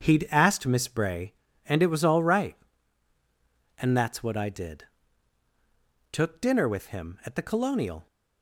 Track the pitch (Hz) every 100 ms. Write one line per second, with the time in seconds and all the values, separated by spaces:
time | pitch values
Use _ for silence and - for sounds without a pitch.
0 | - 156 170 151 180 - 131 127 - -
1 | 101 87 92 _ _ _ - 147 175 156
2 | 160 165 165 196 156 - _ _ _ _
3 | _ _ _ _ _ _ _ - 127 123
4 | 113 - 117 110 104 98 85 76 - _
5 | _ _ _ _ _ _ _ _ _ _
6 | _ - 165 - 247 262 131 98 - 98
7 | 82 90 - - - 220 254 262 104 80
8 | - _ _ _